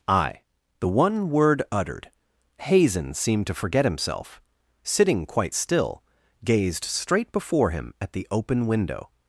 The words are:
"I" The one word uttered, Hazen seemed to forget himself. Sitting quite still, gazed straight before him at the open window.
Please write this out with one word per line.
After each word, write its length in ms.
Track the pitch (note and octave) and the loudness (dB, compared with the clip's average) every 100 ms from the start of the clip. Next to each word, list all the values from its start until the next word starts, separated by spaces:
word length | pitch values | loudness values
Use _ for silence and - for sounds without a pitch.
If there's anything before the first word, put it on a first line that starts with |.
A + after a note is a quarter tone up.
| - | 2
"I" 340 | F#2+ C#2 - _ _ _ _ | 2 2 -6 _ _ _ _
The 80 | F#2 | 0
one 420 | G2+ F#3 A3 F#3 | 2 2 0 0
word 340 | D3 D3+ C#3+ - | 4 4 2 0
uttered, 380 | G#2 F2+ G1+ - _ _ _ _ - | -2 -4 -8 -14 _ _ _ _ -14
Hazen 540 | C#3 F#3+ D3+ F2+ C2+ | 2 4 4 2 -4
seemed 340 | C#2+ - G#2+ G2 | -4 0 0 0
to 60 | |
forget 320 | F#2 G2 B2+ | -4 -2 0
himself. 560 | C3+ B2 - G1+ - - _ _ _ _ | 0 -2 -6 -6 -10 -20 _ _ _ _
Sitting 420 | - - F#3+ G#2+ | -6 2 2 2
quite 300 | D#2 - F#2 | -2 -2 -2
still, 480 | - - E3+ C2 G1+ _ _ _ _ | -4 -2 0 -2 -6 _ _ _ _
gazed 400 | - A2+ F#2 E2 | 0 2 2 -2
straight 480 | - - - F#3+ A#3 | -6 -8 0 0 0
before 380 | G#3 - D#3+ G#2 | -6 0 2 2
him 240 | D#2+ A#1+ - | 0 -8 -10
at 120 | G2 | -6
the 140 | F#2+ - | -6 -2
open 340 | G#2+ - B2 A2+ | -4 0 -2 2
window. 440 | A2 F2 A#1+ - _ | 0 0 -6 -10 _